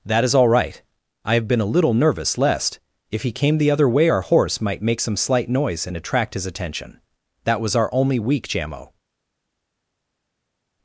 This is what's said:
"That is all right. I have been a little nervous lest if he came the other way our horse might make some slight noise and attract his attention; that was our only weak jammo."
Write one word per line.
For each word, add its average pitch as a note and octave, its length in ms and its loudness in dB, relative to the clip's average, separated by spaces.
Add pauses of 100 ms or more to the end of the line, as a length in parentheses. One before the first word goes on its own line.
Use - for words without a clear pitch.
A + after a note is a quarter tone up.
"That G#2+ 200 0
is B2 100 0
all B2+ 160 6
right. A2 320 0 (440)
I A2 80 2
have A#2 120 0
been A#2 140 2
a G#2 60 2
little C#3 260 2
nervous A2+ 460 0
lest A#2+ 420 -2 (300)
if G#2+ 120 -4
he A#2+ 100 -4
came D3+ 260 0
the D3 120 2
other C#3+ 180 2
way C#3+ 200 4
our A2 140 2
horse G#2 400 0
might G2+ 200 -4
make A2+ 200 -2
some G#2 180 -4
slight B2+ 320 -2
noise B2 380 -2
and F2+ 100 -6
attract - 380 -4
his F#2 120 -4
attention; - 540 -8 (440)
that A2+ 160 0
was A2 140 -2
our A2+ 160 2
only C3+ 280 2
weak A#2+ 280 -2
jammo." D2+ 460 -6 (1900)